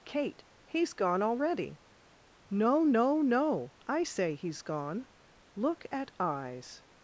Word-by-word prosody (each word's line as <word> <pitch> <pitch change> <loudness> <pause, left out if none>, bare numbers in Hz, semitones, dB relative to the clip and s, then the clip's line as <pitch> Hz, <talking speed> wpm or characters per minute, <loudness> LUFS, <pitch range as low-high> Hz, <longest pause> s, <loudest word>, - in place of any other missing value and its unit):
"Kate, 290 0 -4 0.2
he's 330 0 0
gone 180 0 +2
already." 280 +11 0 0.7
"No, 230 +10 +4
no, 275 +1 +5
no!" 260 - +2
"I 300 +7 +1
say 180 - -1
he's 160 0 -7
gone. 155 - -5 0.5
Look 295 +10 -1
at 270 0 -5
eyes." 135 -8 -4
235 Hz, 120 wpm, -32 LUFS, 175-290 Hz, 0.7 s, no